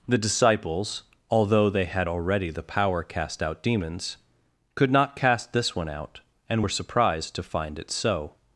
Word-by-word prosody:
The 125 0 +4
disciples, 105 -2 +2 0.3
although 110 -2 +5
they 100 -2 +1
had 90 0 -2
already 85 +2 -1
the 80 +1 -8
power 90 0 0
cast - - -5
out 80 0 -4
demons, 90 -6 -2 0.6
could 140 -2 +3
not 140 0 +4
cast 120 -3 +2
this 120 0 +1
one 85 -3 -4
out, 75 0 -11 0.3
and 115 -1 +1
were 100 - +1
surprised 95 -5 0
to - - -4
find 75 0 -6
it - - -12
so. 75 0 -1
100 Hz, 170 wpm, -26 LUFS, 85-115 Hz, 0.6 s, although